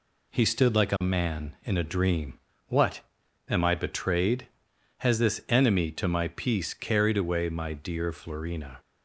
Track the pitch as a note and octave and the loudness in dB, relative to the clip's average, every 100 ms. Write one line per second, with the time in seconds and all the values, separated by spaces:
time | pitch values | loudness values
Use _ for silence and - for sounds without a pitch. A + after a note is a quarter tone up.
0 | _ _ _ - A2 - B2 G#2+ G2+ G2 | _ _ _ 0 0 4 4 4 2 2
1 | F#2 F#2 E2+ D#2 D2+ - - F2+ D#2 F#2 | 2 2 0 -2 -8 -8 -2 -2 0 0
2 | F#2 E2+ C#2+ - _ _ _ B2+ A#2+ - | 2 0 -4 -12 _ _ _ 0 0 -2
3 | _ _ _ _ - G2+ F2 E2+ D2 - | _ _ _ _ -4 0 2 0 -2 -4
4 | - F2 F#2 B2+ - _ _ _ _ _ | -2 0 0 -2 -6 _ _ _ _ _
5 | B2+ A2+ A2+ - - A#2+ C3 F#2+ E2 D#2+ | -2 2 0 0 0 4 4 2 0 -2
6 | F2+ F2 E2+ - B2+ G#2+ E2 - - G#2+ | 0 0 -2 -4 -2 -2 -4 -10 -2 2
7 | G#2+ G#2 F2 E2+ E2+ E2 D#2+ D#2 F2 E2+ | 2 0 0 0 0 -2 -4 -6 -6 -4
8 | E2+ E2 - D#2 E2 E2+ C#2+ C2 _ _ | -4 -4 -8 -6 -4 -6 -8 -14 _ _